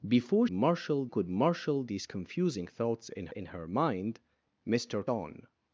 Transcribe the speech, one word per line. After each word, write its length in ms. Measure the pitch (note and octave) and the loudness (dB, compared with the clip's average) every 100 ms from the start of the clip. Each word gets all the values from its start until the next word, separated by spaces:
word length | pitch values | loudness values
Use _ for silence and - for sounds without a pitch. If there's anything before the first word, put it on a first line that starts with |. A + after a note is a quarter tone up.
| G2+ | 4
Before 400 | A#2+ - G3+ A#3+ | 4 6 2 4
marshal 560 | F#2 C#3 E3+ - C#3+ B2+ | 2 2 2 0 -2 0
could 220 | A2 F2+ | -2 0
marshal 560 | F#2 D3 E3+ - C#3 | 2 2 2 -2 -2
these 240 | B2 G2 - | -2 -6 -4
confusing 600 | G2+ F2 - F3+ A2+ F2 | -8 -6 0 0 0 -8
thoughts 440 | - A#2 A2+ - | -4 -2 -2 -6
in 160 | - F#2 | -10 -8
in 160 | - F2 | -8 -10
her 100 | F2 | -10
mind, 540 | E2 G#2+ D#3+ F#2 G#2 A2 _ _ _ _ | -4 0 2 0 -4 -6 _ _ _ _
Mister 400 | - A#2 - G#2+ G2 | 0 0 0 -4 -2
On. 380 | A2+ D#2 - - _ _ | -4 -4 -12 -20 _ _